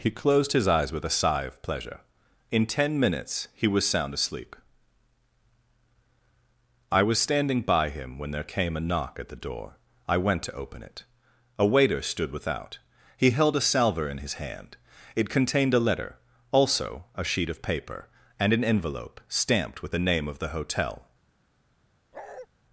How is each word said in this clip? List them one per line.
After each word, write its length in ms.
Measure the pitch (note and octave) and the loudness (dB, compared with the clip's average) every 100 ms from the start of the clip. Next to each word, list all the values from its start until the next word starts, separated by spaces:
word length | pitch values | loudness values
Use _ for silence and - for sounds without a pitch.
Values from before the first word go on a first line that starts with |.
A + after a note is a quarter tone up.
He 80 | A2+ | -2
closed 440 | A2 C#3+ C#3+ C#3+ | 0 4 4 4
his 140 | C#3 F#2+ | 2 4
eyes 240 | D#2+ C#2+ | 2 2
with 140 | D#2 | -4
a 100 | E2 | -4
sigh 280 | - E2+ D2 | 0 0 0
of 180 | C2+ - | -4 -10
pleasure. 380 | - C#2+ A#1 - _ _ _ _ _ | -6 -6 -8 -14 _ _ _ _ _
In 140 | A2+ | 0
ten 340 | A2 - D3 D3+ | 0 0 0 2
minutes 500 | A#2+ D2 - - - | 2 0 -6 -10 -10
he 120 | _ A2 | _ 2
was 180 | G2 | 2
sound 300 | - F2 C#2+ | 2 -2 -2
asleep. 400 | C#2 - C2+ - - _ _ _ _ _ _ _ _ _ _ _ _ _ _ _ _ _ _ _ _ _ _ _ | -4 -4 -6 -12 -20 _ _ _ _ _ _ _ _ _ _ _ _ _ _ _ _ _ _ _ _ _ _ _
I 120 | F#2 | 2
was 160 | G#2 A2+ | 4 2
standing 420 | - D3 C#3+ B2+ | 2 0 2 0
by 280 | - E2+ D#2 | 2 2 2
him 280 | D2 C2 C2 | -4 -10 -8
when 140 | D2 | -6
there 260 | D2 - - | -6 -4 -2
came 180 | F2 | -2
a 120 | D#2+ E2 | 0 0
knock 320 | F2 B1+ - | -2 -2 -10
at 100 | - | -12
the 60 | |
door. 420 | - C#2+ A#1+ G#1+ - _ _ - | -10 -8 -8 -10 -16 _ _ 0
I 80 | F2+ | 2
went 240 | G2 F2 | 2 0
to 120 | - | -4
open 260 | - C#2 B1 | -8 -10 -12
it. 220 | G#1+ - - _ _ _ _ - | -16 -18 -20 _ _ _ _ 0
A 80 | G#2 | 4
waiter 340 | C3 C3+ C#2+ | 6 4 2
stood 300 | - - D2+ | -4 -4 -4
without. 480 | C#2+ - B1 - - _ _ _ | -4 -4 -6 -8 -18 _ _ _
He 140 | _ C3 | _ 2
held 260 | A#2+ D3+ | 4 2
a 60 | C#3+ | 2
salver 480 | - C3+ A#2 E2 D2 | 0 2 2 2 -4
in 80 | C#2 | -6
his 160 | C#2+ - | -8 -8
hand. 300 | C#2+ G1+ G1+ - _ - - | -8 -10 -14 -20 _ -20 -6
It 140 | - G#2+ | -2 0
contained 460 | C#3 B2+ C#3+ C3+ | 2 2 2 4
a 100 | B2 | 4
letter, 300 | A#2 E2+ G#1+ - _ _ _ | 4 0 -4 -12 _ _ _
also 520 | C3+ C3+ - A1 B1 - | 4 4 2 -4 -8 -10
a 80 | - | -6
sheet 280 | F2 - D#2+ | -2 -2 -2
of 100 | D#2 | -4
paper 460 | - D#2+ - G1+ - _ _ - | -2 -4 -4 -14 -14 _ _ -2
and 140 | G2+ | 2
an 100 | A2+ | 4
envelope 580 | A#2 G#2+ E2 C2 A1+ - _ | 4 2 0 -6 -10 -16 _
stamped 540 | - - A2+ B1 - | -4 0 0 0 -8
with 80 | - | -4
the 100 | F2 | 0
name 300 | F2+ E2+ D2 | 2 2 -2
of 100 | C#2+ | -6
the 100 | D#2 | -6
hotel. 600 | D#2+ D2 - C2+ G1+ - _ _ _ _ _ _ _ _ _ _ - - - B4 _ _ | -4 -4 -2 -4 -6 -16 _ _ _ _ _ _ _ _ _ _ -18 -16 -16 -18 _ _